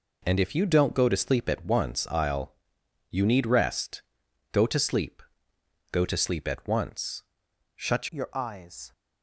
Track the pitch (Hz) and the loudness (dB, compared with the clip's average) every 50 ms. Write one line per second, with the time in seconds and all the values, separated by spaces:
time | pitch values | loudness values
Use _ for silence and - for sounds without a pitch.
0 | _ _ _ _ _ 90 92 95 92 - - 151 208 185 156 151 143 120 - 131 | _ _ _ _ _ 0 2 2 2 0 0 -2 0 4 4 4 4 4 4 2
1 | 127 120 101 - - - 143 120 - - 73 - 87 90 113 117 80 62 60 - | 4 4 2 0 2 0 0 0 2 -2 -4 -2 -2 -2 0 0 0 -2 -4 -8
2 | - - - 80 78 73 71 69 67 - _ _ _ _ _ _ _ _ _ _ | -6 -2 -2 0 0 0 -2 -4 -6 -8 _ _ _ _ _ _ _ _ _ _
3 | _ _ - 92 98 107 120 131 131 113 123 117 80 60 - - - - - - | _ _ 0 2 2 4 4 2 2 2 2 2 2 0 -4 -6 -10 -10 -14 -18
4 | _ _ _ _ _ _ _ _ _ _ - 101 110 - - 143 - - - 110 | _ _ _ _ _ _ _ _ _ _ 2 2 2 4 2 -2 -2 0 0 -2
5 | 78 - _ - - _ _ _ _ _ _ _ _ _ _ _ _ _ - 90 | -2 -2 _ -20 -20 _ _ _ _ _ _ _ _ _ _ _ _ _ 0 0
6 | 90 - - 85 - - 92 80 - 71 67 - _ - 87 117 95 50 - - | 0 2 0 -2 0 -2 -2 -4 -2 -6 -6 -6 _ -2 -2 -2 -2 -4 -8 -10
7 | - - - - _ _ _ _ _ _ _ _ _ _ _ - - - - - | -10 -10 -10 -12 _ _ _ _ _ _ _ _ _ _ _ -10 -4 -2 -2 -2
8 | - - - 147 123 - - 135 127 117 107 95 87 87 - - - - _ _ | -2 -8 -8 -8 -8 -6 -6 -6 -6 -6 -10 -14 -16 -18 -18 -18 -18 -18 _ _
9 | _ _ _ _ | _ _ _ _